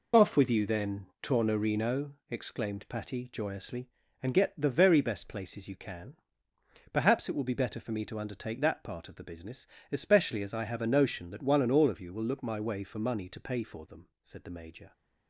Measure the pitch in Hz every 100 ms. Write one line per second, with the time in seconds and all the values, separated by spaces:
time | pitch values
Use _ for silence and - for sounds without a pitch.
0 | _ 226 202 - 117 113 104 107 101 98
1 | 95 _ - 127 110 107 107 107 113 131
2 | 143 143 _ 117 - - 107 101 - 117
3 | - 127 123 - 104 98 - 123 123 _
4 | _ _ 131 127 202 - 143 123 190 160
5 | 117 101 - 107 92 - 98 95 - 87
6 | 101 165 _ _ _ _ _ - _ 151
7 | 143 233 - 151 123 123 123 - - 107
8 | 107 107 104 104 113 117 151 - - 87
9 | - 82 - 82 92 127 - - _ 139
10 | - 208 - 110 101 113 107 117 113 139
11 | 139 - 87 101 127 147 120 139 147 87
12 | 87 98 113 135 120 110 107 98 98 110
13 | 113 113 92 - - 123 107 82 78 80
14 | 85 _ - - - 85 82 82 85 _
15 | _ _